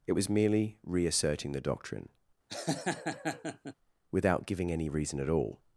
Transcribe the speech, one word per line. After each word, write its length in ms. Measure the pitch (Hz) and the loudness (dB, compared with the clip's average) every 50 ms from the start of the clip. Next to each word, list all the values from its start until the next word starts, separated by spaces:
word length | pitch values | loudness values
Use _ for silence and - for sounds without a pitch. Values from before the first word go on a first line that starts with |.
| _ | _
It 60 | - | 2
was 180 | 92 98 98 95 | 2 2 2 4
merely 480 | 104 104 107 104 107 107 107 107 107 _ - | 4 4 6 6 4 4 2 0 -4 _ -8
reasserting 680 | - 87 90 87 82 78 - - 76 76 - - 71 | -2 0 2 2 2 2 2 2 2 0 0 -4 -6
the 100 | 69 69 | -6 -4
doctrine, 480 | 65 71 64 - - - 55 52 50 - _ _ _ _ _ _ _ _ - - - - 147 - - 185 170 - - 160 - - - 160 - - - 151 139 - _ - - _ _ _ _ _ _ _ | -2 -2 -4 -4 -4 -10 -8 -8 -10 -14 _ _ _ _ _ _ _ _ -10 -6 -4 -4 -4 -2 -2 -4 -6 -4 -6 -8 -8 -4 -6 -6 -6 -4 -10 -10 -12 -10 _ -16 -16 _ _ _ _ _ _ _
without 340 | - 95 90 95 87 - - | 0 2 4 4 2 2 0
giving 260 | - 101 87 90 87 | -4 -4 -2 0 -2
any 180 | 82 82 80 76 | 0 0 -2 0
reason 300 | 71 78 76 71 76 71 | 0 0 -2 -2 -2 -2
at 100 | 67 71 | 0 2
all. 300 | 82 78 64 50 - - _ _ _ | 2 2 2 0 -4 -12 _ _ _